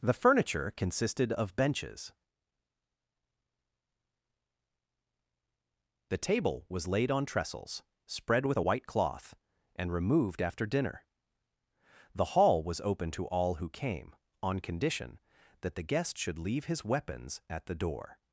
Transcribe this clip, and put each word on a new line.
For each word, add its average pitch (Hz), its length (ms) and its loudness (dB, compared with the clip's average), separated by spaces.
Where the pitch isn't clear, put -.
The 123 100 4
furniture 185 580 4
consisted 110 640 0
of 104 220 -2
benches; 131 560 -2
the 95 80 0
table 123 520 0
was 87 180 -4
laid 110 240 2
on 139 160 0
trestles, - 560 -6
spread - 380 0
with 135 140 2
a 92 60 2
white 95 300 2
cloth, - 480 -2
and 90 160 -2
removed 95 500 2
after 87 240 -2
dinner; 131 400 -2
the - 220 0
hall 139 300 6
was 82 160 -4
open 90 320 -2
to - 160 -4
all 90 280 2
who 82 140 -6
came, - 460 -6
on 95 160 0
condition 87 640 -4
that 90 140 -4
the 87 80 -6
guest 156 340 -2
should 82 220 -4
leave 110 240 -2
his 165 200 -4
weapons 78 640 -4
at 82 200 -8
the 90 80 -2
door. 78 420 -4